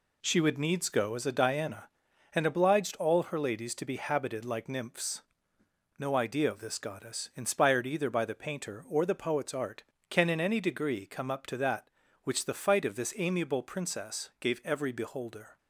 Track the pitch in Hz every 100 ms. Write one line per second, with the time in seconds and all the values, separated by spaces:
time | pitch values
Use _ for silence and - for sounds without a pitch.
0 | _ _ - 185 156 135 156 180 - 123
1 | 104 120 131 123 127 143 156 107 - _
2 | _ _ _ 170 156 175 185 208 180 -
3 | 160 170 - 156 143 110 117 - - 127
4 | - 147 131 110 120 113 113 131 117 -
5 | - - _ _ _ _ _ _ _ -
6 | 139 135 113 135 143 98 110 - 117 113
7 | 117 - - - 120 - 139 131 123 151
8 | 139 117 110 107 151 143 - 104 - 151
9 | 175 185 165 151 - 135 107 - _ _
10 | _ - 170 160 180 226 180 131 151 110
11 | 98 - 131 131 - 123 135 110 _ _
12 | _ _ - 123 - 123 - 202 143 104
13 | 117 226 175 180 147 139 - 190 175 -
14 | 107 - - _ 120 120 170 147 143 120
15 | 110 135 117 107 107 -